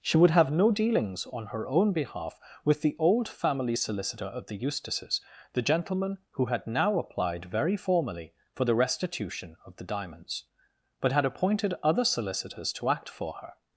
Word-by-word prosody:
She -, -, +3 dB
would 175 Hz, +1 st, +9 dB
have 165 Hz, -4 st, +6 dB
no 190 Hz, +9 st, +5 dB
dealings 205 Hz, -, +1 dB
on 115 Hz, -4 st, -8 dB
her 110 Hz, +1 st, -5 dB
own 180 Hz, +10 st, +4 dB
behalf 155 Hz, -8 st, -4 dB, 0.3 s
with 150 Hz, 0 st, +4 dB
the 150 Hz, -2 st, +2 dB
old 200 Hz, +9 st, +4 dB
family 130 Hz, -4 st, 0 dB
solicitor 105 Hz, -5 st, -2 dB
of -, -, -8 dB
the 105 Hz, -, -8 dB
Eustaces, 140 Hz, +6 st, -2 dB, 0.3 s
the 125 Hz, -, +1 dB
gentleman 185 Hz, +7 st, 0 dB
who 130 Hz, -2 st, 0 dB
had 120 Hz, -1 st, -2 dB
now 175 Hz, -, +2 dB
applied 85 Hz, -, -3 dB
very 110 Hz, -, 0 dB
formally 155 Hz, -, -1 dB, 0.2 s
for 130 Hz, -, 0 dB
the 120 Hz, -2 st, +3 dB
restitution 125 Hz, -, -1 dB
of 90 Hz, -, -18 dB
the -, -, -10 dB
diamonds; 90 Hz, -4 st, -6 dB, 0.6 s
but 130 Hz, -, +2 dB
had 145 Hz, -1 st, +4 dB
appointed 195 Hz, +6 st, +1 dB
other 160 Hz, +11 st, +3 dB
solicitors 105 Hz, -, -1 dB
to -, -, -2 dB
act -, -, 0 dB
for -, -, -7 dB
her. -, -, -14 dB
140 Hz, 175 wpm, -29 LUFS, 110-180 Hz, 0.6 s, would